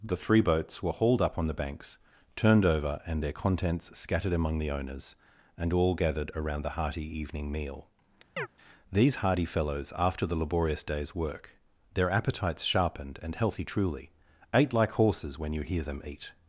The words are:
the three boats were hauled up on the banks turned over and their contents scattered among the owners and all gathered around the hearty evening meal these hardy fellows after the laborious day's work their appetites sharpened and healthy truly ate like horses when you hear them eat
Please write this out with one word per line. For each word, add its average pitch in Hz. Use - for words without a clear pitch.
the 95
three 110
boats 82
were 85
hauled 117
up 85
on 82
the 78
banks 73
turned 110
over 73
and 80
their 73
contents 87
scattered 90
among 80
the 76
owners 69
and 85
all 90
gathered 78
around 76
the 73
hearty 78
evening 76
meal 73
these 117
hardy 90
fellows 73
after 90
the 85
laborious 80
day's 76
work 78
their 92
appetites -
sharpened 78
and 82
healthy 101
truly 80
ate 135
like 113
horses 87
when 78
you 78
hear 82
them 71
eat -